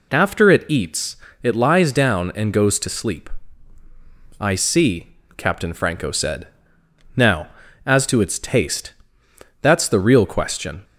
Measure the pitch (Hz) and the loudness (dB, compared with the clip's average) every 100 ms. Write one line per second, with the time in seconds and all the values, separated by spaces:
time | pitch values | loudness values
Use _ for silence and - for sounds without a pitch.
0 | _ 135 196 - 208 147 - 147 85 - | _ 0 0 4 6 6 2 -4 -2 -8
1 | - - - _ 123 110 123 175 165 131 | -10 -12 -20 _ -4 0 2 4 2 2
2 | 135 95 90 - 107 104 104 - 92 - | 0 0 -4 -4 -2 2 2 0 -6 -6
3 | 117 78 - - - - - - - - | -6 -6 -6 -8 -8 -20 -20 -20 -20 -20
4 | - - - - 104 95 - 170 151 85 | -20 -20 -20 -6 -2 -2 0 2 2 -2
5 | - _ _ - 107 85 85 82 90 82 | -10 _ _ -6 -4 -4 -6 -4 -4 -4
6 | 76 - 73 76 67 _ _ _ _ _ | -6 -4 -6 -8 -14 _ _ _ _ _
7 | - 120 117 80 - - - _ - 135 | -8 2 2 2 -6 -20 -20 _ 0 0
8 | - 123 95 - - 123 78 - - _ | 2 0 0 -4 -2 -2 0 -6 -10 _
9 | _ _ _ _ - _ 135 160 - 110 | _ _ _ _ -20 _ 0 2 2 0
10 | 98 131 95 - 76 - - 76 - | 4 4 4 -2 -6 -8 -10 -12 -18